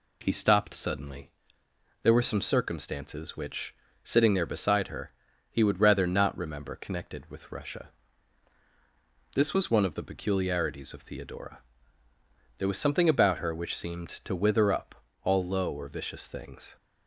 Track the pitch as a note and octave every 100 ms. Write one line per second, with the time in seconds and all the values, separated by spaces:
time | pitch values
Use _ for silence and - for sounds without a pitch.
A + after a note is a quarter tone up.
0 | _ _ - - - G#2 - - F#2+ D2
1 | C#2+ C#2 - _ _ _ _ _ _ _
2 | A2 A#2+ A#2+ G#2+ - C3 - D#2+ - C#2+
3 | C#2+ D2+ D#2 - C#2+ - - _ _ _
4 | - A#2 A2+ F#2+ E2+ D#2+ - G2+ F#2+ C2+
5 | C#2+ _ _ _ _ - G#2 F#2 G#2 G2
6 | F2+ F#2+ G2+ - D#2 D2 C2+ C2+ - F2+
7 | - F2+ - D#2 - - - - - _
8 | _ _ _ _ _ _ _ _ _ _
9 | _ _ _ - D3 G3 - A2 G2 -
10 | D#2+ - - G2 F#2 F2 D#2+ D2 - -
11 | - C#2 C#2+ C#2 - - _ _ _ _
12 | _ _ _ _ _ _ G2 F#2+ C#3+ D3
13 | E3+ C3 G2+ E2 F2 E2 E2+ - F2 F2
14 | E2+ - - F2+ G#2 G#2+ G#2 F#2+ - -
15 | _ _ F#2+ F#2+ F2+ F#2+ F2+ D2 C#2+ D#2+
16 | - D2+ - C#2 B1 - - - _ _